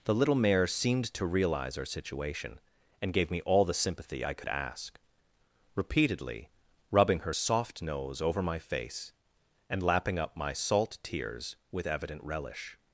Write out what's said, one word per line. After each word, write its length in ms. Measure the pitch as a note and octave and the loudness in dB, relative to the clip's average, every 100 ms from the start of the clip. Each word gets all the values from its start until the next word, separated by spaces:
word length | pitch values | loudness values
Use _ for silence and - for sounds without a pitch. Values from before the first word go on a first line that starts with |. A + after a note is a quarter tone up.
The 100 | - | 0
little 200 | G#2+ C#3 | 2 4
mare 320 | C#3 G#2+ F#2+ F2+ | 4 4 4 2
seemed 380 | - B2 B2+ A#2 | 0 0 0 -2
to 120 | - | -4
realize 520 | F2+ F#2 F2+ D2 C2 C#2 | 0 2 2 0 -4 -6
our 80 | |
situation, 720 | C2+ D#2+ - C#2 D2 C#2+ - - _ _ _ _ | -8 -8 -8 -6 -6 -6 -10 -14 _ _ _ _
and 120 | F#2+ | 0
gave 160 | F2+ E2+ | 2 2
me 120 | F2 | -2
all 240 | - G2 | 4 4
the 80 | F2 | 6
sympathy 520 | - F#2+ E2+ - C#2 | 2 -2 -2 -8 -6
I 100 | B1 | -6
could 160 | C#2+ - | -4 -4
ask, 520 | C2+ C2 B1 - - _ _ _ _ _ _ _ - | -4 -4 -8 -14 -16 _ _ _ _ _ _ _ -4
repeatedly 760 | - D3+ D3 D#2+ B1+ A#1 - _ _ _ _ | 0 2 2 2 -4 -8 -12 _ _ _ _
rubbing 300 | G2+ G2+ F2 | 6 6 4
her 140 | E2+ | 0
soft 500 | D2+ - A2+ A#2+ - | -2 0 0 0 -6
nose 400 | D#2+ C#2+ C2+ C#2 | -4 -4 -4 0
over 220 | D#2+ F#2+ | 0 2
my 160 | F2+ E2 | 0 -4
face 520 | - C2+ A#1+ - - _ _ _ _ _ _ | -4 -6 -4 -10 -12 _ _ _ _ _ _
and 120 | F#2+ | 0
lapping 380 | F2 F2+ G#2 F2+ | 2 2 2 -2
up 180 | D#2 - | -2 -4
my 160 | D2 | -4
salt 460 | D2 - G#2 A2+ - | -4 2 2 2 -6
tears 540 | - D#2+ A1 A#1+ - - _ | -8 -6 -6 -8 -12 -14 _
with 160 | F#2 E2 | -6 -2
evident 360 | D2+ - D#2 | -4 -4 -8
relish. 540 | C#2+ D#2 C2+ - - - _ | -6 -4 -4 -10 -14 -16 _